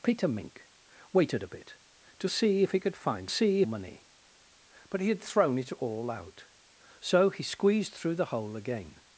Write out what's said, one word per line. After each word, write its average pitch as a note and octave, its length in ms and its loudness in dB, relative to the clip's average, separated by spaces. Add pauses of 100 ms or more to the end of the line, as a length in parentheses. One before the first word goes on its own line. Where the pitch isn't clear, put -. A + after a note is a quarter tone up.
Peter A#3+ 240 2
Mink - 400 -6 (460)
waited D3+ 300 2
a F#2 40 -10
bit, - 300 -18 (400)
to - 100 -4
see G3 360 2
if F#3 80 2
he F#3+ 80 2
could - 180 -2
find G2 340 -4
see G3 400 2
money. G2+ 420 -8 (800)
But F#3 120 -2
he G3+ 80 0
had G3+ 120 0
thrown D3 360 4
it B2+ 140 -4
all A#2 380 -4
out. F#2+ 360 -12 (540)
So F#3 300 4
he - 140 -6
squeezed G3+ 500 2
through E3 220 -4
the F3 160 -2
hole A2 240 -4
again. G#2 440 -8 (180)